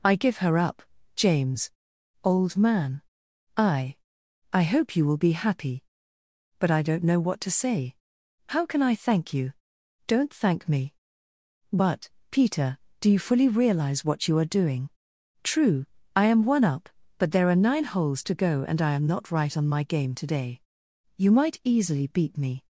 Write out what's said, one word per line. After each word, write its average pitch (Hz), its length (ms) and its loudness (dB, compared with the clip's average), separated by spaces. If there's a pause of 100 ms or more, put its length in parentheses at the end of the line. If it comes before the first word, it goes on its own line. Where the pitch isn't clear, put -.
"I 196 120 4
give 233 220 -2
her 165 200 0
up, 170 240 -2 (340)
James, 139 540 0 (540)
old 185 340 0
man. 185 460 0 (520)
I 143 420 0 (540)
I 185 120 2
hope 233 320 0
you 156 100 2
will 147 140 0
be 170 140 2
happy." 160 500 -6 (760)
"But 175 140 0
I 156 100 2
don't 160 220 -2
know 170 160 2
what 180 220 -4
to 190 100 -6
say. 175 440 -2 (520)
How 330 180 -2
can 302 160 -2
I 254 140 2
thank 202 360 -2
you?" 135 220 -4 (540)
"Don't 269 260 0
thank - 340 -2
me." 139 280 -2 (760)
"But, 185 380 0 (220)
Peter, 147 480 0 (200)
do 208 120 2
you 202 80 4
fully 247 280 2
realize 196 560 0
what 151 240 -2
you 160 120 2
are 160 180 0
doing? 143 320 0 (540)
True, 175 420 0 (300)
I 196 100 4
am 220 200 4
one 277 180 2
up, 160 260 -2 (300)
but 175 100 0
there 180 200 2
are 180 180 4
nine 294 160 0
holes 156 400 -2
to 185 120 -4
go, 151 320 -2
and 160 140 -2
I 151 120 0
am 143 120 0
not 170 260 -2
right 151 240 -2
on 147 140 0
my 147 140 -2
game 139 320 -4
today. 131 460 -6 (540)
You 190 160 2
might 285 320 2
easily 170 440 0
beat 156 320 -2
me. 131 240 -4 (180)